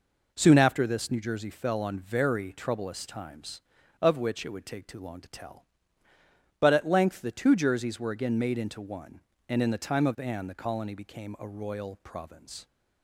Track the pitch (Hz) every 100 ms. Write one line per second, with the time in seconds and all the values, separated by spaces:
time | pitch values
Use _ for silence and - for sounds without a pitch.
0 | _ _ _ - 180 143 131 - 120 117
1 | - 120 110 110 107 - 123 110 104 98
2 | 92 120 139 113 95 - - 110 95 -
3 | - 110 82 76 - - _ _ _ _
4 | 165 147 117 110 - 98 - 104 - 110
5 | 92 87 - - 80 - _ _ _ _
6 | _ _ _ _ _ _ 147 147 160 185
7 | 190 - 120 - 262 233 143 123 120 110
8 | 117 104 - 113 123 117 107 - 101 95
9 | 78 95 _ _ - 120 117 107 - 139
10 | 143 123 127 107 95 92 117 113 104 101
11 | 101 - 104 104 104 101 104 104 101 98
12 | - 85 80 80 - - - _ _ _